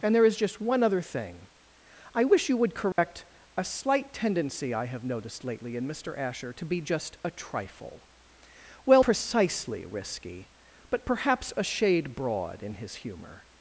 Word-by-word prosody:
"And 215 +1 +4
there 230 -1 +9
is 220 -1 +6
just 210 -2 -1
one 240 +3 +2
other 195 -5 +4
thing. 95 - -8 0.7
I 230 - +4
wish 330 +4 +5
you 260 - +4
would 235 -1 +2
correct 175 -3 0 0.3
a 185 - +1
slight 275 +7 0
tendency 165 - -1
I 110 +2 -2
have 125 -1 -8
noticed 115 -2 -6
lately 120 -1 -7
in 120 +2 -4
Mister 155 +1 -8
Asher 130 -2 -6
to 170 - -9
be 175 +2 -2
just 155 0 -3
a 175 - -3
trifle 175 - -10 0.8
well, 265 -1 +10
precisely 230 -5 +2
risky, - - -9 0.4
but - - -2
perhaps 255 +1 +1
a 205 - 0
shade 180 - +2
broad 115 -4 -4
in 105 +1 -8
his 100 - -11
humor." - - -13
175 Hz, 170 wpm, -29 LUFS, -, 0.8 s, well